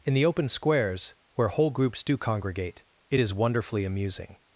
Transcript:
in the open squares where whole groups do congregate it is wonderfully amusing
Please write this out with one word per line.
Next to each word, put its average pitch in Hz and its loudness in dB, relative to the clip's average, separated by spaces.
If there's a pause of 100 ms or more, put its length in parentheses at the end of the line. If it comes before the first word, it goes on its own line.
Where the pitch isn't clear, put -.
in 135 0
the 135 4
open 160 0
squares 117 0 (220)
where 117 2
whole 156 2
groups 127 0
do 143 0
congregate 98 -4 (260)
it 135 2
is 110 2
wonderfully 110 0
amusing 95 -4 (180)